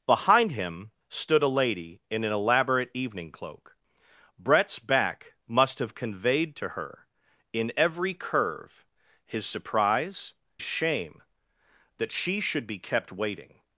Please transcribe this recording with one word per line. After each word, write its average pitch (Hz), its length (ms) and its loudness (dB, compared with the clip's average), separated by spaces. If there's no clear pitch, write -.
Behind 202 460 6
him 95 400 -6
stood - 340 2
a 143 40 4
lady 107 600 0
in 110 140 -2
an 107 80 0
elaborate 123 640 2
evening 104 380 -6
cloak. - 440 -14
Brett's 147 400 2
back - 540 0
must 127 320 2
have 120 140 -4
conveyed 123 640 -2
to 95 140 -6
her - 380 -10
in 113 240 0
every 175 360 0
curve - 720 -4
his 110 200 -6
surprise, 110 880 -2
shame, 131 600 -4
that 113 140 -4
she 196 280 -4
should 139 280 -4
be 107 100 -8
kept - 340 -4
waiting. 95 520 -8